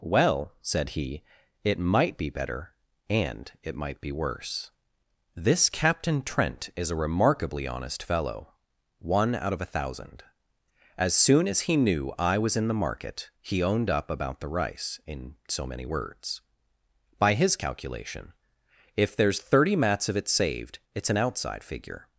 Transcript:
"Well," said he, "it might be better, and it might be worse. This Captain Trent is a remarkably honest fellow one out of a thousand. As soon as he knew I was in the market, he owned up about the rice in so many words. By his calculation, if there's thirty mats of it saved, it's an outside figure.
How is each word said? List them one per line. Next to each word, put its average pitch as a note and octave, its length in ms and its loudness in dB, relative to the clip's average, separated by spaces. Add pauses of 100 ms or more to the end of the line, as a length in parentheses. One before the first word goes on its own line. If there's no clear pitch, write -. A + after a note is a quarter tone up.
"Well," F2 600 2
said D2+ 280 -2
he, C#2+ 340 -6 (400)
"it G2+ 140 2
might G#2+ 400 2
be D2 140 -4
better, C2+ 420 -8 (340)
and C#2 440 -2 (100)
it - 140 -8
might C#2+ 260 -6
be D2 100 -6
worse. - 600 -6 (640)
This A2 340 2
Captain D#3 540 0
Trent - 520 -2
is E2+ 140 -2
a D#2+ 160 0
remarkably D#2+ 640 2
honest B1+ 340 -6
fellow C2+ 520 -2 (440)
one G#2 380 2
out G2 180 -2
of E2 80 -4
a - 100 -6
thousand. C2+ 520 -6 (720)
As F#2 200 2
soon D3 320 6
as G2 140 0
he E3+ 140 0
knew F2+ 440 2
I F2 180 2
was G#2+ 180 0
in A2 120 0
the A2 60 0
market, - 680 -4
he F2+ 220 -2
owned G#2 260 2
up D2 220 -2
about C#2 300 -4
the D2 80 -8
rice D2+ 580 -6
in C2 300 -10 (100)
so - 180 -4
many B1+ 220 -8
words. - 560 -6 (800)
By G#2 160 6
his F#3 220 2
calculation, - 760 -8 (600)
if G#2 200 2
there's G#2+ 240 4
thirty D#3+ 380 4
mats G#2 320 0
of G2+ 80 -2
it G2+ 120 -2
saved, A#1+ 500 -2 (140)
it's - 160 -4
an G#2 80 2
outside G#2 480 -2
figure. - 420 -12 (120)